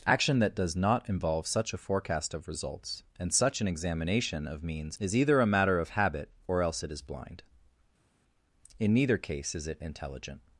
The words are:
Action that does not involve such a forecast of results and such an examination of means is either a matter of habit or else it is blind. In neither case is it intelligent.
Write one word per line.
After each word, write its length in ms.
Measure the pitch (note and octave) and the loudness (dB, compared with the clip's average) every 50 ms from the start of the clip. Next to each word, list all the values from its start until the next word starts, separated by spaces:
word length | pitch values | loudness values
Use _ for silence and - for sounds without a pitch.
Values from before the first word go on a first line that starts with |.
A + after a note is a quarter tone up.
| - | 4
Action 340 | F#2+ B2+ B2+ - - C#3 B2 | 4 4 4 4 4 4 4
that 160 | G#2+ F#2+ - | 4 4 2
does 200 | G#2 F#2 E2+ F2 | 0 -2 0 2
not 320 | F#2 F#2 G2+ A#2+ A#2+ - - | 2 4 4 4 2 0 -2
involve 360 | G2 F2 F2 E2 D#2+ D#2+ D#2+ | -2 0 0 0 0 0 -2
such 300 | - - A2+ A2 - - | 0 -2 -2 -2 -2 -6
a 20 | |
forecast 560 | G#2+ - - G2 G2 - - E2 D#2 - - - | -8 -4 -2 -2 -2 0 0 -2 -2 -2 -4 -8
of 140 | D#2+ - | -8 -8
results 560 | - D#2+ D2+ - C#2 C#2+ - - - - - - _ _ - | -8 -8 -6 -6 -6 -8 -8 -10 -10 -10 -10 -12 _ _ -6
and 120 | F2+ F2 | -4 0
such 300 | - - A#2+ C#3 - - | 2 4 4 2 2 0
an 60 | A2+ | -2
examination 800 | F#2+ F2 D#2 F2 F2 E2 E2 D#2+ E2+ G2 A#2+ A#2+ - - D#2 D2 | 0 -2 -2 -2 -2 -2 0 0 0 0 0 0 -2 -4 -4 -6
of 160 | C#2+ D#2+ D2+ D#2 | -6 -8 -8 -6
means 340 | E2 D#2 D#2 D#2 D#2 - - | -6 -6 -6 -6 -8 -6 -6
is 160 | G#2 F#2 G2 | -4 0 2
either 240 | B2 C#3+ C#3+ D3 C3+ | 2 4 4 4 4
a 60 | A#2+ | 6
matter 340 | G#2+ G2+ G2 G2 G2 F#2 E2+ | 4 4 4 4 4 4 2
of 100 | D#2+ - | 0 0
habit 400 | - G#2 G2+ F#2 D2 D2 - - - _ _ | 0 2 2 2 0 -4 -8 -10 -16 _ _
or 160 | - F#2 F2+ | -2 0 2
else 220 | F2 E2+ D#2+ - - | 2 0 -2 -4 -8
it 80 | D2+ | -8
is 100 | D2+ C#2+ | -10 -12
blind. 400 | - - C#2+ C2+ - - E2 E2+ - _ _ - _ _ _ _ _ _ _ _ _ _ _ _ _ _ _ _ _ _ _ _ _ - - - | -10 -12 -12 -12 -12 -14 -16 -18 -20 _ _ -20 _ _ _ _ _ _ _ _ _ _ _ _ _ _ _ _ _ _ _ _ _ -20 -8 -2
In 160 | A2 G#2 G#2+ | 0 2 4
neither 240 | B2 C#3+ B2+ A2+ F2+ | 4 4 4 2 0
case 360 | - - D#2+ C#2+ C#2+ - - | 0 -6 -6 -6 -6 -6 -8
is 120 | E2+ D2 | -6 -6
it 100 | D#2+ D2+ - | -6 -8 -8
intelligent. 600 | E2 D#2+ D2 - - C#2 C2+ B1 - - C#2 C2+ _ _ _ | -8 -12 -10 -8 -10 -10 -10 -10 -12 -14 -16 -16 _ _ _